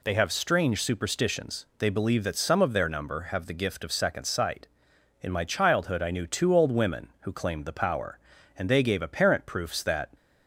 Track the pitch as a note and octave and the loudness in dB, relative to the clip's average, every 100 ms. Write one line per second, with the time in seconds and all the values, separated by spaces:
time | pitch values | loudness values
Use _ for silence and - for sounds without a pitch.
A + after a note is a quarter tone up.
0 | - G2+ G2 - - F3 D3+ G#2 - A2 | 0 2 2 0 0 2 4 0 -2 -2
1 | G2+ - A#2 - - - - _ G#2+ G2+ | -2 0 -2 -2 -8 -12 -14 _ 0 2
2 | A2 A#2 G2 E2+ - F3+ E3+ G2+ E2 D2+ | 2 2 0 -2 2 4 4 2 0 -2
3 | D2 D#2 E2+ F#2+ E2+ E2 F#2+ - E2+ - | -4 -6 -4 -6 -6 -4 -4 -4 -8 -2
4 | F2+ - - - G2+ - - _ _ _ | -2 -2 -6 -2 -2 -4 -16 _ _ _
5 | _ _ - F2+ E2+ - F#3+ A#2+ F2+ F2 | _ _ -4 -4 -4 0 2 2 0 -4
6 | E2+ F2+ E2+ - F3+ F3+ D3+ A#2 G#2+ B1+ | -2 -4 -4 0 4 6 4 4 2 0
7 | - _ - - F#2 D#2+ D2 - F#2 D2+ | -10 _ -10 -4 -4 -4 -8 -2 -2 -2
8 | - - _ - - - F#2+ C3+ B2 G2 | -6 -14 _ -20 -20 -8 2 2 4 0
9 | E2 - F#3+ - - F#2+ E2+ - - D#2 | -2 4 4 4 -2 -6 -4 -4 -2 -2
10 | - _ _ _ | -4 _ _ _